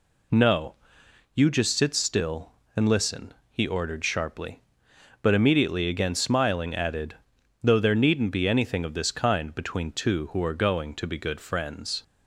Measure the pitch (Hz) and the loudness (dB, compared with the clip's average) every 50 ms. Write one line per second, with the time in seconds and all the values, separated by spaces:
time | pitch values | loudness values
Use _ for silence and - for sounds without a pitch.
0 | _ _ _ _ _ _ - 113 120 120 101 80 78 - - _ _ _ _ - | _ _ _ _ _ _ 4 4 6 6 4 2 -2 -8 -14 _ _ _ _ -20
1 | _ - _ _ _ _ _ 123 139 160 143 135 113 - - - 143 143 - - | _ -20 _ _ _ _ _ 2 4 4 4 2 0 0 0 0 0 0 0 -4
2 | - - - 101 85 80 80 80 - _ _ _ _ _ _ 110 110 107 110 101 | -4 -2 -2 -2 -2 -2 -6 -8 -10 _ _ _ _ _ _ 0 2 2 2 2
3 | - - - - - - - _ _ _ _ - 110 76 92 90 87 82 80 80 | 0 -4 -6 -10 -14 -16 -20 _ _ _ _ -4 -4 -2 -2 -4 -4 -4 -6 -6
4 | 80 - - 90 82 78 _ - 82 82 - _ _ _ _ _ _ _ _ _ | -6 -4 -4 -4 -4 -6 _ -10 -12 -12 -12 _ _ _ _ _ _ _ _ _
5 | - _ - _ - 110 101 101 110 139 156 151 117 - 85 90 85 87 87 92 | -20 _ -20 _ 2 4 6 6 6 6 6 4 2 2 0 -2 -2 -2 0 0
6 | 95 90 90 - - - 123 131 131 117 92 85 85 85 85 85 85 82 80 80 | 0 -2 0 -2 -2 0 0 2 2 0 0 -2 -4 -4 -4 -4 -4 -4 -4 -4
7 | 78 78 - - _ _ _ _ _ _ _ _ - 117 113 110 104 107 107 110 | -6 -8 -10 -18 _ _ _ _ _ _ _ _ 2 4 4 4 4 4 4 4
8 | 123 151 170 143 117 98 92 95 90 92 113 127 117 - - 90 85 80 78 85 | 4 2 2 2 0 -2 0 0 0 2 2 0 0 0 -2 -4 -4 -4 -6 -4
9 | 78 - - - - 120 110 85 80 78 78 - 85 - - 95 85 78 - - | -4 -4 -4 0 0 0 0 0 -2 -6 -8 -8 -8 -6 -6 -4 -6 -4 -6 -2
10 | - 113 101 82 76 - - 95 87 82 80 85 104 101 95 85 76 76 73 - | 0 0 0 0 -2 -4 -4 -2 -2 -2 -2 0 0 0 0 0 -4 -8 -8 -10
11 | - 82 82 80 - 82 73 71 - - - 87 80 73 - - - - - - | -8 -8 -8 -6 -6 -6 -8 -8 -8 -4 -4 -4 -4 -6 -10 -12 -10 -8 -8 -10
12 | - _ _ _ _ | -10 _ _ _ _